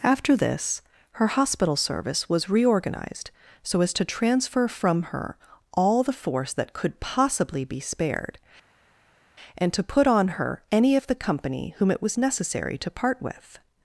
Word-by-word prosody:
After 270 +3 +4
this - - -1 0.3
her 225 - +3
hospital 215 - +2
service 145 - -1
was 170 +2 0
reorganized 220 -2 +1 0.3
so 185 - 0
as 175 0 +2
to 195 - +1
transfer 250 +5 +1
from 175 -6 0
her - - -8 0.4
all 205 +7 +4
the 275 - -1
force 130 - -4
that - - -4
could - - -4
possibly 260 - 0
be 130 - -9
spared, 145 +1 -4 1.2
and 175 -1 +1
to 200 - 0
put 280 +8 +3
on 210 -6 +5
her 175 - -4
any 255 +6 +6
of 270 0 +2
the 255 - +1
company 140 - -4
whom 200 -2 +3
it 185 - -1
was 215 +2 -1
necessary 265 +2 -1
to - - -6
part 255 0 -2
with. - - -11
215 Hz, 160 wpm, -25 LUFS, 175-255 Hz, 1.2 s, any